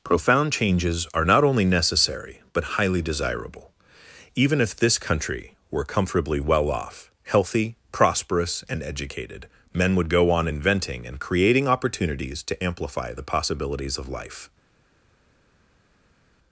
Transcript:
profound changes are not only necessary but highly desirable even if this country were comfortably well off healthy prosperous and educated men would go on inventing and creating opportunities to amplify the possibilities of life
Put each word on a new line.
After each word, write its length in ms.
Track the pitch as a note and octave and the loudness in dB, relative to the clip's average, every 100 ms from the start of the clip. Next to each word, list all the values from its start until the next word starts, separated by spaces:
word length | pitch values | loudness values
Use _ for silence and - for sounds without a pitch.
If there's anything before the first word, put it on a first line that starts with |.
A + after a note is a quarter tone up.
profound 480 | - F2 - C3 D3+ | 2 2 4 2 2
changes 560 | - G#2+ F2+ F2 E2+ F2 | 0 2 2 2 -2 -2
are 120 | E2 E2 | 0 4
not 180 | A#2 | 6
only 220 | C#3+ B2+ F#2 | 6 4 4
necessary 760 | F2+ E2 F#2+ - C2 - - _ | 4 2 2 0 -2 -12 -18 _
but 220 | - D2+ - | -4 -2 -2
highly 260 | G2+ F2+ | 0 0
desirable 720 | D#2+ D2 C2 A#1 A1+ - - _ _ - - - - | -2 -2 -2 -4 -8 -16 -20 _ _ -20 -20 -20 -10
even 280 | - C3+ D3 | 0 2 2
if 140 | A2+ - | 0 2
this 220 | A#2 - | 2 2
country 580 | - D#2+ - B1 - _ _ | 0 -2 -2 -8 -10 _ _
were 140 | - | -4
comfortably 560 | - - G2 F2+ D#2+ D2 | -2 -2 0 0 0 -2
well 300 | C#2+ D#2 D2 | 2 2 2
off 420 | B1 A#1 - - _ | -2 -8 -16 -20 _
healthy 520 | - G#2+ G2 A2+ A2 - _ | 2 2 2 -2 -2 -8 _
prosperous 720 | - G2 - - F2 E2+ - - | 2 4 4 -2 -2 0 -6 -8
and 120 | E2 | -8
educated 640 | D2 C#2 C#2 - B1 C#2 - _ _ | -6 -8 -8 -10 -12 -14 -18 _ _
men 220 | F2 F#2 F#2 | 0 2 2
would 120 | E2 | 4
go 240 | F2 F2 | 4 4
on 160 | E2+ E2 | 4 0
inventing 580 | D2 E2 G2+ - B1+ | 0 0 0 -2 -10
and 140 | A#1+ C#2 | -10 -12
creating 480 | - F2+ G2 B2+ C3+ | -2 2 4 4 2
opportunities 760 | B2 B2+ - E2+ C2+ C2+ - | 0 -2 -2 -4 -4 -8 -8
to 200 | - - | -8 -4
amplify 520 | F2+ E2 D#2 - B1 | -4 -4 -6 -6 -8
the 100 | A#1 | -10
possibilities 760 | - D2+ - D2 C#2+ C#2 C#2 - | -4 -4 -2 -4 -4 -4 -6 -8
of 100 | C2 | -8
life 420 | C2+ - - - _ _ _ _ _ _ _ _ _ _ _ _ _ _ _ _ _ _ _ _ | -10 -12 -16 -20 _ _ _ _ _ _ _ _ _ _ _ _ _ _ _ _ _ _ _ _